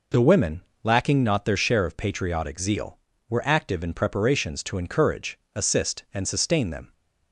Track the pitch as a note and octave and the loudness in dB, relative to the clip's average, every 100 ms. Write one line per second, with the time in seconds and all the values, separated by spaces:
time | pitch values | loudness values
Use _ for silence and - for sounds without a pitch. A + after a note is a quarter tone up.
0 | _ B2 B2 F#3+ E2+ E2 - _ A2+ A#2+ | _ 4 6 6 4 -4 -12 _ 2 2
1 | - C#3+ A#2 G2+ - G2 - A#2 E2+ - | 4 2 4 2 0 0 2 2 0 -2
2 | - - F#2 E2 D2+ D#2+ F#2 G2 - _ | -6 -4 -4 -2 -4 -6 -2 -2 -4 _
3 | _ _ _ A#2+ C3+ D#3 - F2 E2+ - | _ _ _ -4 0 -2 -2 -4 -4 -2
4 | G#2+ G2+ A2 C#3+ - C#2+ - F#2+ F2 - | -2 0 0 0 -2 -8 -6 -6 -4 2
5 | C3+ - - - _ G#2 - A2 - - | 2 0 -8 -14 _ -6 0 0 -2 -6
6 | _ G2+ F#2 G2+ - D#3+ G2+ C#2 B1 _ | _ -6 -4 -4 0 0 0 -6 -14 _
7 | _ _ _ | _ _ _